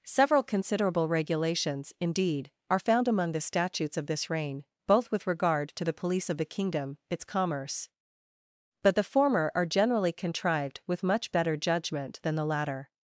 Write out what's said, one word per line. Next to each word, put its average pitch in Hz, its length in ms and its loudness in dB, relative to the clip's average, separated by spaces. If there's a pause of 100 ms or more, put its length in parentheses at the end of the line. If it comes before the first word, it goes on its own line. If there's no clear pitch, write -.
Several 277 380 4
considerable 190 680 0
regulations, 160 920 -2
indeed, 170 520 -2 (180)
are 185 100 2
found 233 280 2
among 185 260 2
the 156 80 -2
statutes 170 560 -2
of 147 100 -4
this - 220 -4
reign, 147 360 -4 (220)
both 226 240 4
with 208 160 -2
regard 165 480 0
to 170 100 -6
the 160 80 0
police 180 360 -2
of 160 80 -2
the 160 80 -2
kingdom, 151 520 -4 (120)
its 170 140 -4
commerce: 160 640 -4 (920)
but 196 160 4
the 214 80 2
former 254 500 2
are 180 120 0
generally 196 480 2
contrived 160 720 -2
with 180 160 -2
much 196 300 0
better 165 240 2
judgment 156 640 -4
than 156 140 0
the 156 100 0
latter. 147 440 -4 (160)